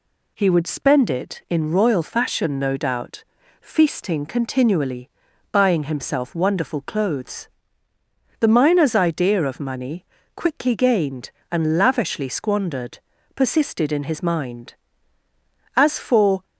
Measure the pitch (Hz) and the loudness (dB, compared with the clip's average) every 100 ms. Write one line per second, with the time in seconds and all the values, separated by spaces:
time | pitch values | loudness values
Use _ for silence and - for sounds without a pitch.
0 | _ _ _ _ 196 175 170 - 277 294 | _ _ _ _ 2 2 0 0 4 4
1 | 196 127 - - _ 170 156 175 233 202 | 4 -2 -6 -16 _ -2 0 2 2 2
2 | 156 226 247 - 170 139 135 135 139 123 | -2 -4 -4 -4 -2 -2 -2 -2 -2 -4
3 | - - _ _ _ _ - - 311 - | -8 -16 _ _ _ _ -6 2 2 2
4 | - 156 147 240 233 - 240 180 135 123 | -4 -4 -2 -4 -2 2 2 2 0 -6
5 | 123 _ _ _ _ 202 190 165 139 151 | -12 _ _ _ _ 2 4 2 0 -4
6 | - 135 127 165 190 190 156 147 - 214 | -2 -4 -4 -2 0 0 -4 -6 -6 -4
7 | 208 139 127 - - _ _ _ _ _ | -2 -4 -8 -14 -16 _ _ _ _ _
8 | _ _ _ _ 220 226 285 359 277 214 | _ _ _ _ 4 4 6 4 4 2
9 | 175 - 180 208 143 - 135 127 127 175 | 0 0 0 2 -2 -4 -6 -6 -6 -8
10 | _ _ _ - 330 - 254 214 254 226 | _ _ _ -6 -6 -2 -4 0 2 2
11 | 143 131 - _ _ 170 156 160 214 262 | -2 -6 -14 _ _ -2 0 2 2 2
12 | 180 - 135 - - 202 190 139 123 - | -4 -6 -6 -4 -2 -2 -2 -6 -8 -12
13 | _ _ _ - 269 320 285 - 151 147 | _ _ _ -2 0 2 -2 -2 -2 -2
14 | 143 156 175 165 131 120 120 _ _ _ | -4 -2 -2 -2 -4 -10 -16 _ _ _
15 | _ _ _ _ _ _ _ - 294 - | _ _ _ _ _ _ _ 2 2 0
16 | - 226 202 190 _ | 0 4 4 0 _